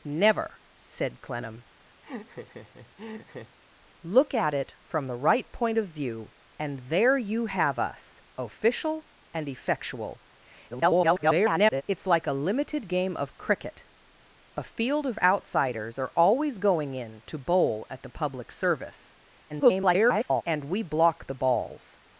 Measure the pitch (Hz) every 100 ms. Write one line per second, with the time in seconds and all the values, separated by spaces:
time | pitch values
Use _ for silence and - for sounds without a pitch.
0 | 147 151 208 165 - - - _ _ -
1 | 135 123 - 120 117 113 - _ _ _
2 | - 247 214 - - 113 107 - 120 -
3 | 220 220 - 127 113 _ _ _ - _
4 | 165 214 302 247 160 143 135 - - 160
5 | 135 123 147 208 - - 226 226 196 151
6 | 135 113 110 _ _ - 151 139 127 165
7 | 240 269 202 220 220 196 151 127 104 -
8 | - - - - 120 - 226 247 320 311
9 | - _ _ 165 147 127 - 131 - 127
10 | 104 - _ _ - - - 127 165 175
11 | 165 185 - 175 214 170 214 180 - 190
12 | 190 170 156 139 156 247 294 302 196 180
13 | 185 175 143 - - 202 - - - _
14 | _ _ _ _ _ - 131 - 233 294
15 | 277 202 185 196 - 165 135 113 110 117
16 | 131 - 170 262 302 220 196 170 147 131
17 | 113 110 - 151 135 185 147 107 - 131
18 | 127 - 147 131 117 - 185 143 - -
19 | - - _ - _ 147 254 190 185 180
20 | 226 - - 127 175 151 139 202 175 156
21 | 165 160 - 131 131 117 90 67 - -
22 | _